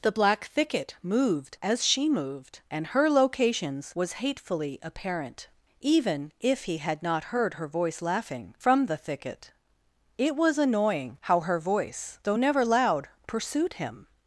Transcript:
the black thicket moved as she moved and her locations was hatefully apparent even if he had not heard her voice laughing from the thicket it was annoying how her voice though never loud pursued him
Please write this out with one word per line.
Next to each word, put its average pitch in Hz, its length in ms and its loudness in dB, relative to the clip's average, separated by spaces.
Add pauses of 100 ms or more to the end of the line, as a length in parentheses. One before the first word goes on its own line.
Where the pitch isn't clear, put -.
the 220 80 2
black 208 340 2
thicket 294 580 -2
moved 185 580 0
as 214 240 0
she 285 240 2
moved 139 520 -4 (100)
and 156 160 -4
her 294 220 4
locations 240 840 2
was 175 180 -2
hatefully 165 680 -4
apparent 165 680 -8 (320)
even 214 580 2
if 254 260 0
he 165 120 -2
had 156 240 -4
not 165 240 0
heard 233 300 -2
her 165 120 -6
voice 165 340 -2
laughing 165 560 -4
from 262 280 4
the 160 120 -2
thicket - 540 -8 (680)
it 277 180 0
was 311 220 2
annoying 208 640 0
how 175 200 2
her 170 180 -2
voice 180 640 -4
though 208 140 0
never 262 300 2
loud 226 420 2 (200)
pursued 294 460 -2
him 110 340 -8 (180)